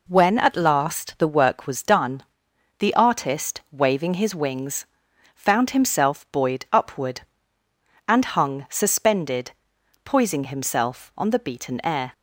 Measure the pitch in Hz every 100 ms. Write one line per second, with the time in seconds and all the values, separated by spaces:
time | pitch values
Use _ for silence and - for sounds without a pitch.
0 | - 180 180 220 - - 165 143 156 -
1 | - - 160 147 127 - - 127 - 196
2 | 123 135 _ _ _ _ _ _ 202 -
3 | 233 233 139 147 - - _ 139 135 135
4 | 170 180 - 180 143 131 135 - - _
5 | _ _ _ _ - 208 254 269 262 -
6 | 139 147 _ 143 131 131 - - - -
7 | 131 123 _ _ _ _ _ _ _ _
8 | - 233 254 - 143 139 139 - 208 -
9 | 220 185 147 127 127 _ _ _ _ _
10 | - 269 233 143 131 135 131 135 117 -
11 | - - 202 240 147 120 - 123 165 147
12 | 127 _